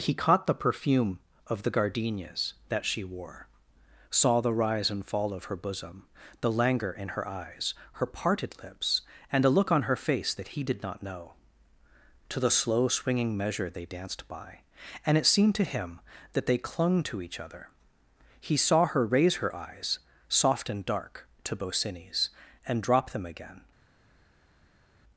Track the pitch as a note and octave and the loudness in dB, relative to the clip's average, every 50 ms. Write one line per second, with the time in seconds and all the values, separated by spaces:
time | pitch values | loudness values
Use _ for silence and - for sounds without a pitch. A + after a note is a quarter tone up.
0 | - - D3 - - - E3+ F#3+ - - - - - C3 A#2+ - - D3 C3+ C3 | 2 0 0 2 4 4 4 4 4 0 -2 2 0 0 0 2 2 4 4 4
1 | A#2+ G2+ F#2 - _ _ _ _ _ - A#2 G2+ G2+ A#2+ G#2 A#2 G#2 G2+ - B2 | 4 2 -2 -6 _ _ _ _ _ -4 -4 -2 -2 0 2 2 0 2 0 -2
2 | A2+ A2+ G#2+ G2 E2+ D#2 - - - - - - - - A#2 G#2+ - - - A2+ | -2 -2 -2 -4 -8 -8 -6 -6 -6 -6 -8 -14 -8 -4 -4 -2 -2 -2 -4 -4
3 | G2 F#2 F#2 F2+ F2 D#2 D2 - - _ _ _ _ _ _ - - _ - - | -6 -8 -8 -10 -10 -12 -12 -16 -18 _ _ _ _ _ _ -20 -20 _ -20 -20
4 | - _ - - - B2+ A#2+ A#2+ A#2+ A#2+ A2+ A2+ A2 A2 A2 G#2+ G2+ - G#2 G2+ | -14 _ 2 4 6 6 6 6 4 4 2 4 2 2 2 0 0 0 -2 -2
5 | F#2+ - - G#2 G#2 G#2 G2 F#2 - - G2 F2+ - G2 F#2+ - - F2 F2 F#2+ | -4 -2 -2 0 0 0 -2 -6 -6 -6 -8 -4 -4 -6 -6 -6 -8 -12 -14 -18
6 | - _ _ - - - - _ - A#2 A2 A2+ A#2+ B2+ B2+ A#2 A2 F#2+ - - | -20 _ _ -20 -20 -20 -10 _ 0 2 4 4 4 4 4 2 0 -4 -4 -6
7 | G2 G2 - G#2+ - G2+ G2 F#2 E2 - E2+ - - - - - - - - - | -8 -4 -4 -4 -4 -4 -6 -8 -8 -10 -10 -8 -8 -8 -8 -8 -16 -20 -4 -4
8 | B2+ - - - - E3+ G3+ - - A2+ - - - F#2+ F#2+ - - - - - | -4 -4 -4 -2 0 0 0 0 -2 -8 -8 -14 -14 -16 -10 -6 -4 -2 -2 -4
9 | - - - - - _ - C3+ C3 C3+ C3+ F#3 G3 - F3 D3 A#2 - C3 - | -4 -10 -20 -20 -8 _ 2 4 6 6 6 6 4 4 2 2 4 2 -2 0
10 | - - C#3 G#2+ - - - - F#2+ - - D3 C#3 C#3 A#2 G2+ - G2 F2+ - | 2 0 0 0 -2 -4 -6 -6 -10 -8 -8 -6 -2 -2 -2 -2 -4 -8 -8 -6
11 | G2 G2 F#2 F2+ E2+ D#2+ - - _ _ _ _ _ _ _ _ _ _ - - | -8 -8 -8 -8 -12 -14 -18 -20 _ _ _ _ _ _ _ _ _ _ -20 -20
12 | - - - - _ - - B2+ B2+ A#2+ - - - A#2 A2 A#2 B2+ B2 - - | -20 -20 -20 -20 _ -8 -2 0 2 2 2 2 2 2 2 4 4 2 2 0
13 | - C3 B2+ B2 A#2+ A2+ G#2+ G2+ G2+ G#2+ - - G2 E2+ E2 F2+ F2 - F2+ F2 | 0 0 0 0 0 0 0 0 -2 -2 -2 -2 -4 -4 -4 -8 -8 -8 -8 -10
14 | F#2 G2 - - - _ E2+ D#2+ G2+ - - - _ _ _ - - - - - | -8 -8 -10 -12 -10 _ -12 -12 -12 -14 -18 -20 _ _ _ -20 -18 -16 -16 -6
15 | _ D#3 D3+ D#3 C3 - - G3+ G3+ G#3+ G3+ - G3 - - A#2 F#2 E2+ F2 - | _ 2 2 4 4 4 4 6 6 4 4 2 0 0 0 -4 -4 -6 -10 -16
16 | - - - - - - - C3+ - - B2+ A#2+ - - - - E3 F3 F#3 F3+ | -20 -20 -20 -20 -20 -4 -4 -2 0 2 0 0 -2 -6 -2 0 2 2 2 2
17 | D#3 - - G2 F2+ E2+ - - E2 D#2+ - - - - _ _ _ _ _ _ | 0 -2 -6 -6 -8 -8 -10 -12 -12 -12 -14 -16 -16 -18 _ _ _ _ _ _
18 | _ _ _ _ - - - - - - D#3 C3+ - - D#3+ D#3+ F3 D#3 - D3 | _ _ _ _ -20 -20 -20 -18 -4 -2 0 0 4 4 6 4 4 4 4 0
19 | A#2+ G2+ A#2+ C3+ D#3+ F3+ - - B2 F2+ - F2 E2 - - - - - - - | 2 4 4 6 6 4 4 2 -2 -4 -4 -4 -10 -12 -12 -10 -6 -6 -6 -6
20 | _ _ _ _ _ _ - - - C3+ C3 - - - G#2+ G2+ F#2 - G#2+ F#2+ | _ _ _ _ _ _ 0 2 4 4 2 2 -4 -6 -6 -4 -2 -2 -2 -2
21 | - - _ - - _ _ _ _ - - G2 G2 F#2 - - - G#2+ F#2 E2+ | -4 -8 _ -20 -20 _ _ _ _ -8 -6 -4 -4 -4 -4 -4 -4 -4 -6 -10
22 | - - - - - - - - - - - _ _ - B2+ A#2 G2+ - B2+ B2+ | -14 -8 -4 -4 -4 -4 -6 -18 -20 -20 -20 _ _ -2 -2 -2 2 4 4 4
23 | - - - A#2 F#2 E2+ E2 - E2+ - - - - _ _ _ _ _ _ _ | 4 0 -8 -6 -6 -6 -10 -12 -14 -14 -16 -20 -20 _ _ _ _ _ _ _
24 | _ _ _ _ _ _ _ _ _ _ _ _ _ _ _ _ _ _ _ _ | _ _ _ _ _ _ _ _ _ _ _ _ _ _ _ _ _ _ _ _
25 | _ _ _ | _ _ _